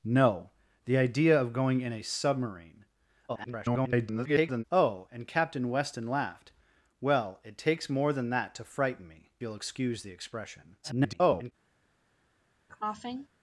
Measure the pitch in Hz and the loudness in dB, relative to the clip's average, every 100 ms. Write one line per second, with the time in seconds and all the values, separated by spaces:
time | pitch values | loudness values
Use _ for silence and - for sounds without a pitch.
0 | 110 127 127 92 87 _ _ _ - 131 | 2 4 4 4 -10 _ _ _ 0 2
1 | 127 117 160 151 120 120 131 127 123 110 | 4 4 6 6 4 0 2 2 -2 -6
2 | - - 147 135 120 90 82 80 _ _ | -6 -2 0 0 -4 -8 -18 -20 _ _
3 | _ _ - 117 - 113 120 120 131 120 | _ _ -10 -8 -6 -4 0 0 2 0
4 | 110 110 123 147 160 123 113 180 139 95 | 0 -4 2 4 4 0 2 4 4 0
5 | 92 120 117 165 165 139 123 131 143 - | -12 -14 -2 0 0 0 0 0 -2 -6
6 | 117 139 110 85 - _ _ _ _ _ | -4 -2 -4 -8 -20 _ _ _ _ _
7 | 131 139 104 95 110 104 156 160 - 135 | 2 2 0 -10 -16 -2 -2 0 -2 0
8 | 147 139 120 123 101 - 113 - 131 123 | 0 0 -2 -2 -4 -10 -12 -2 -2 -2
9 | 85 80 _ _ 117 107 - - 127 110 | -16 -20 _ _ -8 -8 -10 -2 -2 -2
10 | 101 90 - 113 101 - - - - 127 | -8 -14 -12 -10 -10 -16 -20 -16 -6 0
11 | 135 - 175 92 123 _ _ _ _ _ | 0 4 2 4 -4 _ _ _ _ _
12 | _ _ _ _ _ _ _ - 214 214 | _ _ _ _ _ _ _ -8 -6 -6
13 | 240 254 285 _ | -8 -10 -12 _